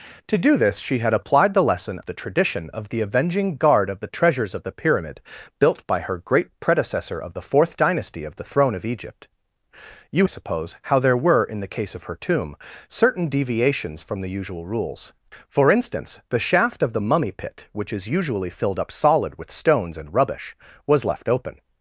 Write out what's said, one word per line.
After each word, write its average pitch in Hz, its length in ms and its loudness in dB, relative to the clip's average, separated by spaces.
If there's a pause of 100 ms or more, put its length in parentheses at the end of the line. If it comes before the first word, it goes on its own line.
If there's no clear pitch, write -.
(280)
To 220 80 2
do 254 200 4
this 104 220 2
she - 180 -2
had 113 160 2
applied 147 400 4
the 196 80 4
lesson 95 440 0
the 87 80 -10
tradition 95 580 -2
of 107 180 -10
the 117 100 -4
avenging 165 560 0
guard 120 340 4
of 98 120 -8
the 104 80 -8
treasures 127 440 0
of 90 120 -8
the 95 80 -6
pyramid, 87 480 -2 (400)
built 160 260 4
by 90 140 0
her 92 180 -6
great 143 300 0 (100)
predecessor 107 640 -2
of 87 120 -10
the 90 80 -10
Fourth 156 360 2
Dynasty 151 480 -2
of 76 100 -10
the - 80 -12
throne 135 320 0
of 90 100 -8
Egypt. - 440 -8 (800)
"You 185 160 2
suppose, - 560 -6
how 139 160 2
there 127 180 4
were, 131 280 4
in 107 160 -6
the 98 100 -8
case - 240 -6
of - 80 -12
her - 140 -10
tomb, 95 400 -4 (320)
certain 202 400 2
deviations 123 760 0
from 95 200 -6
the 95 80 -6
usual 95 360 -8
rules. 92 460 -6 (360)
For 143 220 4
instance, 185 600 -2
the 120 120 0
shaft 208 400 2
of 127 100 0
the 107 140 -2
Mummy 131 240 0
Pit, - 420 -14
which 104 200 -6
is 101 160 -6
usually 117 420 -2
filled 95 300 -2
up 87 100 -4
solid 131 480 2
with - 140 -12
stones 98 440 0
and 76 160 -12
rubbish, - 440 -2 (320)
was 139 160 4
left 85 240 -2
open. 120 320 -2 (200)